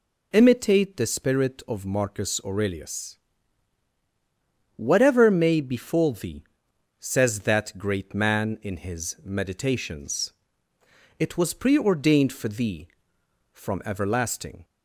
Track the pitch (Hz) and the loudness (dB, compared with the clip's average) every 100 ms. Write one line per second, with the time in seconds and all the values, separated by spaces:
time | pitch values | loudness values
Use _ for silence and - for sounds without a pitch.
0 | _ _ _ 202 247 247 - 196 196 - | _ _ _ 6 6 6 4 2 2 -2
1 | 113 - 135 131 131 - - 107 95 98 | -4 -2 -2 0 0 -4 -8 -8 -4 -4
2 | 101 - 98 - 98 98 104 82 - - | -4 -6 -6 -6 -4 -2 -2 -4 -10 -12
3 | - - _ _ _ _ _ _ _ _ | -12 -18 _ _ _ _ _ _ _ _
4 | _ _ _ _ _ _ _ - 113 185 | _ _ _ _ _ _ _ -10 0 4
5 | 269 247 226 185 165 160 131 123 - 165 | 4 6 4 6 2 2 -2 -8 -2 0
6 | 160 113 92 73 _ _ _ _ _ _ | 0 -2 -10 -12 _ _ _ _ _ _
7 | - 135 127 107 113 107 - 95 101 98 | -4 2 2 2 0 0 0 -6 -2 -2
8 | - 101 107 107 110 107 104 87 92 82 | -4 0 2 2 -2 -6 -8 -8 -8 -8
9 | 82 - - 98 95 92 135 127 - 78 | -10 -12 -8 -6 -6 -4 -4 -4 -6 -12
10 | 69 - - _ _ _ _ _ _ _ | -10 -8 -8 _ _ _ _ _ _ _
11 | _ _ 160 - 165 - 254 285 208 170 | _ _ -4 -2 -2 0 2 2 2 2
12 | 151 151 135 - 117 107 117 82 82 _ | 4 4 4 -2 -8 -4 -4 -6 -14 _
13 | _ _ _ _ _ _ - 98 - 98 | _ _ _ _ _ _ -8 -6 -6 -6
14 | 101 120 117 - 71 85 - _ | -2 -2 -4 -8 -12 -16 -20 _